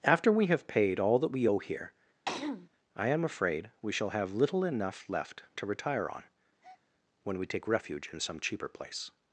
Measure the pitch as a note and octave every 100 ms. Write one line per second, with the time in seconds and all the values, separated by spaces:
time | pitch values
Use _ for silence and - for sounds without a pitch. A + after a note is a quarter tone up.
0 | - E3 A#3 G#3+ F#3+ D#3+ - A2+ G2+ F#2
1 | G2 B2 D#3 C3+ A2+ G2+ - D#2+ E2 _
2 | _ _ - - D4 G#3 F3 _ _ -
3 | A2 D#3 E3 - F#2 D#2 E2+ _ G#2+ -
4 | G#2 G#2+ F#2+ G2+ C#3+ F#3 F#3 B2 F#2+ -
5 | - F2 C#2+ - - - G2+ G2+ D3 C3
6 | D#2+ - - _ _ _ - - _ _
7 | _ _ G2+ F#2 F#2 F#2+ - A2 - D2
8 | - E2 - D#2+ - G#2 - - - -
9 | - _ _